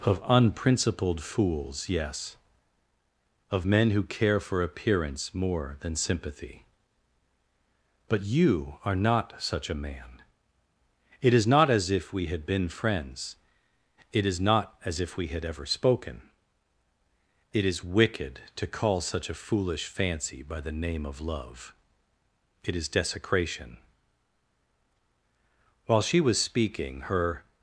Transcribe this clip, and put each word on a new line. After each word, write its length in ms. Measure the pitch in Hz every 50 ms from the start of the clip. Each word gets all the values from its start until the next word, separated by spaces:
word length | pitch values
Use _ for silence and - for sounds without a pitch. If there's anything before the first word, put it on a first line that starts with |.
| -
"Of 160 | 110 98 92 -
unprincipled 960 | - 123 127 120 107 92 - - 131 127 - - 117 98 - 98 90 85 80
fools, 680 | 78 - - - 104 90 82 73 69 69 69 - -
yes 500 | - 90 80 76 76 - - - - - _ _ _ _ _ _ _ _ _ _ _ _ _ _ _ _ _ _ _ _ _ _ _
of 160 | 101 95 85
men 240 | 95 104 107 113 113
who 140 | 101 104 95
care 360 | - - - 113 104 104 101
for 220 | - - 98 90
appearance 720 | 87 85 - - - 117 104 90 80 73 67 - - - -
more 440 | 92 92 92 87 82 71 67 71 71
than 160 | - 78 80
sympathy. 720 | 80 - - 92 82 - - 73 - - - - - _ _ _ _ _ _ _ _ _ _ _ _ _ _ _ _ _ _ _ _ _ _ _ _ _ _ _ _ _
But 140 | _ 117 104
you 560 | 98 101 117 156 180 156 101 78 69 67 76 - -
are 100 | 101 95
not 460 | 92 101 113 117 113 - - - -
such 300 | - - - 80 - -
a 100 | 80 73
man! 400 | 71 73 67 64 62 - - - - _ _ _ _ _ _ _ _ _ _ _ _ _ _ _ _ _ - _ -
It 100 | 127 120
is 140 | 120 104
not 240 | 113 135 147 160 139
as 180 | 120 107 87 87
if 240 | 98 92 - - -
we 140 | 98 87
had 180 | 78 87 82 76
been 240 | - 95 98 90 82
friends; 680 | - - - 113 104 85 71 65 65 - - - - _ _ _ _ _ _ _ _ _ _ _ _ _ - _ -
it 140 | 110 95
is 120 | 98 90 85
not 360 | 95 104 110 110 101 - _ _ -
as 140 | 92 82 78
if 180 | 90 82 -
we 120 | - 87 80
had 160 | 85 82 76
ever 200 | 82 80 - 69
spoken. 640 | - - - - 131 123 - - - 62 - - - _ _ _ _ _ _ _ _ _ _ _ _ _ _ _ _ _ _ _ _ _ _ _ _
It 140 | - 107 98
is 180 | 95 87 - -
wicked 580 | 87 90 107 117 113 - - 69 65 65 - - - _
to 120 | - -
call 340 | - - - - 107 95 90
such 300 | - - - 90 - -
a 80 | 80 -
foolish 480 | - - 117 104 95 90 82 82 -
fancy 560 | - - - 98 90 85 78 - - 67 65 69
by 180 | 71 82 80
the 100 | 71 80
name 360 | 78 80 82 85 82 80 73
of 120 | 73 67 69
love; 560 | 78 80 80 71 62 60 60 - - - - _ _ _ _ _ _ _ _ _ _ _ _ _ _ _ _ _ -
it 120 | - 90
is 120 | 87 78
desecration." 920 | - - 95 87 - - - - - - 92 87 82 - - 76 60 - - _ _ _ _ _ _ _ _ _ _ _ _ _ _ _ _ _ _ _ _ _ _ _ _ _ _ _ _ _ _ _ _ _ _ _ _ _ _ _ _ _
While 160 | - 117 107 104
she 180 | - - 175
was 180 | 160 127 104 -
speaking, 640 | - - _ 123 113 101 - - 76 65 65 67
her 420 | - - 98 90 85 87 85 - _ _ _ _